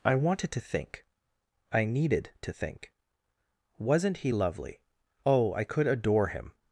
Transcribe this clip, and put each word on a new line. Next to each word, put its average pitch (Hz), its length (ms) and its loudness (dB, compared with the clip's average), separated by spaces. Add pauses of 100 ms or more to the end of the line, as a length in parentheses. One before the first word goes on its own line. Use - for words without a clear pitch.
I 127 120 4
wanted 165 360 0
to - 80 -4
think; - 460 -8 (640)
I 110 140 2
needed 127 460 0 (100)
to - 100 -8
think. - 440 -10 (840)
"Wasn't 165 400 0
he 135 140 -2
lovely? 90 500 -2 (460)
Oh, 123 280 4
I 107 100 -2
could - 220 -2
adore 107 420 2
him!" - 260 -10 (180)